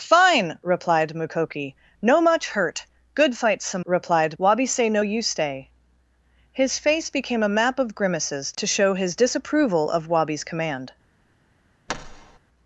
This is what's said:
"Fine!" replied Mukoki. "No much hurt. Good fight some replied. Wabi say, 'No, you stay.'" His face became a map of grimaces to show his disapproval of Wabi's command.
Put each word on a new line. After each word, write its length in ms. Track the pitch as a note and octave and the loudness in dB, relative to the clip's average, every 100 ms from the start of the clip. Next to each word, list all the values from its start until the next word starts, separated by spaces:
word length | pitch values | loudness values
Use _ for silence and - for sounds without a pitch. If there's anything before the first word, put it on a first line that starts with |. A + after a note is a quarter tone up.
"Fine!" 560 | - E4 F#4 D4+ F3 - | 4 6 6 4 0 -6
replied 500 | F3 F3 - D#3+ D#3 | -2 -2 2 2 2
Mukoki. 640 | D#3+ D#3+ E3 D#3+ D3 C#3 _ _ _ | -4 -6 -4 -4 -6 -10 _ _ _
"No 200 | G#3+ D#4 | 2 4
much 280 | E4 D#4+ - | 4 0 -2
hurt. 380 | G#3 E3 - - _ _ | -2 -2 -4 -16 _ _
Good 240 | - D4+ A#3 | 0 0 2
fight 240 | A3+ F#3+ | -2 -2
some 220 | - F#3 F3 | -4 -8 -2
replied. 500 | F3 - E3 D#3 D#3 | -2 2 2 2 2
Wabi 260 | F#3 A3 | 2 2
say, 240 | B3+ - A3+ | 0 0 0
'No, 140 | G#3+ | 0
you 220 | G#3 A3 | 0 -2
stay.'" 500 | A3 - D3+ C3+ - _ _ _ _ _ _ _ _ | -4 -4 -4 -6 -14 _ _ _ _ _ _ _ _
His 260 | - C4 - | -2 -2 0
face 320 | D4+ D#4+ - | 0 0 -2
became 320 | C#4 - A#3 | -6 -4 -2
a 140 | G#3 G#3 | 0 2
map 240 | A#3+ C4+ | 0 0
of 160 | A#3+ - | -6 -2
grimaces 560 | G3 E3 - C#3+ C#3 - | -2 -2 -4 -6 -8 -6
to 100 | G#3 | -4
show 260 | - G3 | 2 2
his 220 | F#3+ F#3 E3+ | 2 -2 0
disapproval 760 | B3 G3 - - C#4 E3+ D3+ | 0 0 -2 0 2 2 0
of 160 | E3+ D#3+ | -2 0
Wabi's 380 | E3 D3+ D3+ | 0 0 -4
command. 480 | - E3 D#3+ C3 C3 _ _ _ _ _ _ _ _ _ _ - - - - _ _ _ | -6 -6 -4 -6 -10 _ _ _ _ _ _ _ _ _ _ -10 -10 -20 -20 _ _ _